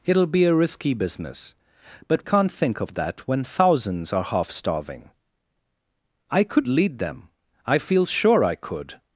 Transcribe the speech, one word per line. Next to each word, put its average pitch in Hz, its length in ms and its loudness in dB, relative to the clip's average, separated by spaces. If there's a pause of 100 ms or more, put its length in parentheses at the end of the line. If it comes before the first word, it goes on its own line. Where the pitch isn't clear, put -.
It'll 185 220 4
be 175 180 2
a 170 100 4
risky 160 400 0
business, 90 580 -6 (540)
but - 180 0
can't 196 300 2
think 123 300 -2
of - 140 -6
that 80 320 -6
when 131 180 -2
thousands 110 680 0
are 92 120 0
half 90 260 -2
starving. 73 600 -6 (1160)
I 196 140 2
could 208 240 2
lead 139 320 0
them, 80 300 -6 (360)
I 139 140 2
feel 185 260 2
sure 208 380 2
I 85 140 0
could! 73 420 -10 (160)